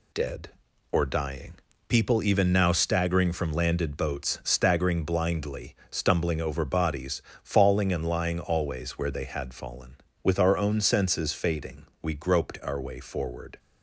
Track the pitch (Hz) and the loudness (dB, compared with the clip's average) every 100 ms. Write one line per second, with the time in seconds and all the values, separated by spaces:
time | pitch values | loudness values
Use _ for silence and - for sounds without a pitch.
0 | _ - 67 64 - _ _ _ _ 80 | _ -4 -4 -4 -12 _ _ _ _ 0
1 | 67 76 69 67 - - _ _ _ 117 | 2 -2 -2 -6 -12 -16 _ _ _ 0
2 | 110 113 95 98 90 92 90 87 - 98 | 4 2 4 4 4 4 4 2 2 2
3 | 90 92 90 85 85 78 85 85 80 73 | 2 2 2 0 -2 0 2 2 -2 0
4 | 78 71 - - - - 95 87 90 85 | -2 -2 -4 -6 -2 2 2 2 2 0
5 | 80 82 85 82 73 67 60 _ - - | 0 0 0 -2 -4 -8 -12 _ -10 -2
6 | - 87 85 80 80 78 71 90 85 73 | 2 2 2 0 -2 -2 0 2 2 -2
7 | 65 - - - - 110 101 101 98 85 | -8 -10 -12 -20 0 4 6 4 2 0
8 | 82 85 85 85 - 82 73 65 64 - | 0 0 0 -2 0 0 0 -4 -8 -4
9 | 71 69 67 - 65 - 60 62 64 65 | -4 -2 -6 -6 -8 -10 -12 -12 -16 -18
10 | _ _ 92 92 95 92 101 107 - 110 | _ _ 0 4 4 4 2 0 2 2
11 | 92 - 80 - 87 78 71 65 - _ | 2 0 -4 -2 -2 -2 -6 -14 -20 _
12 | 82 76 90 90 80 - 71 69 65 64 | -6 -4 2 2 2 -8 -6 -4 -6 -10
13 | - 76 65 62 65 - _ _ | -8 -6 -6 -8 -14 -18 _ _